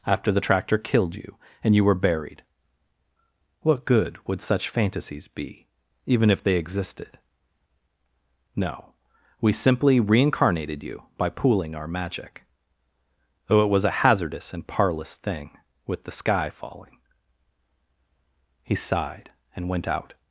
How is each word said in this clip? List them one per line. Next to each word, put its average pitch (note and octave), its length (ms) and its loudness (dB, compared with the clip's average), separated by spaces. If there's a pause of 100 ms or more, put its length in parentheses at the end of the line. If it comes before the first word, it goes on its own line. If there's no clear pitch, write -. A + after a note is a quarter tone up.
After G#2 260 0
the G2 100 2
tractor G2 360 2
killed G2 380 0
you, - 220 -14 (260)
and A2 120 4
you G#2 80 6
were G2 120 4
buried, E2+ 480 -2 (1160)
what D3 260 0
good G#2 400 2
would F#2+ 160 -4
such - 280 -2
fantasies F#2 580 -4
be, - 400 -12 (400)
even A2+ 240 4
if F#2+ 100 2
they F#2+ 140 2
existed? F2+ 640 -6 (1400)
No, - 380 -6 (460)
we G#2+ 140 4
simply C3 460 4
reincarnated G2+ 840 2
you - 200 -10 (140)
by F2 120 -2
pooling F2+ 460 0
our D#2 120 -8
magic. F2 580 -10 (1040)
Though G#2+ 160 4
it G#2 60 0
was G2+ 160 2
a F2+ 160 -2
hazardous F2+ 540 0
and E2+ 100 -10
parlous E2+ 520 -2
thing, D2+ 340 -8 (340)
with - 200 -8
the - 60 -12
sky F2+ 380 -2
falling..." - 480 -16 (1700)
He A2 120 0
sighed D#2 540 -4 (260)
and F2+ 140 -6
went F2+ 180 -2
out D2+ 280 -6 (160)